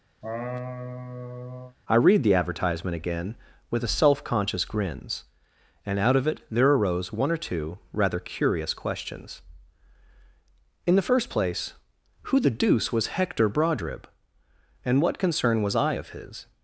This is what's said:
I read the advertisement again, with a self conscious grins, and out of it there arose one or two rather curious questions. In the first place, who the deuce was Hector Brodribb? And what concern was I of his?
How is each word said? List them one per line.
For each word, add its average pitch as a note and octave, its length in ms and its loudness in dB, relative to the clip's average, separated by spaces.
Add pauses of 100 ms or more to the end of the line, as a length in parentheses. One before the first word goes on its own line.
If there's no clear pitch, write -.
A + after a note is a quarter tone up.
(1900)
I A2+ 60 4
read D#3 280 6
the G2+ 120 6
advertisement F2 640 0
again, E2+ 400 -4 (340)
with A#2 140 -2
a A2 40 -4
self C#3+ 360 2
conscious G2+ 400 -2
grins, - 600 -4 (600)
and G2+ 140 -2
out A#2+ 180 4
of C3+ 100 0
it - 140 -4 (100)
there B2+ 200 4
arose F#2 420 0
one B2 180 -2
or E3 60 0
two E2 420 -6 (140)
rather F#2+ 260 2
curious E2+ 560 -2
questions. - 680 -8 (1400)
In F3+ 100 6
the F#3+ 60 4
first B3 260 2
place, F2+ 460 -2 (480)
who C4 180 2
the A3+ 100 4
deuce B2+ 420 2
was A2+ 160 0
Hector A#2+ 400 0
Brodribb? G#2+ 580 -2 (800)
And B2+ 160 4
what - 180 0
concern A#2+ 440 2
was G#2 140 0
I C#3 180 2
of - 180 -6
his? - 360 -12 (180)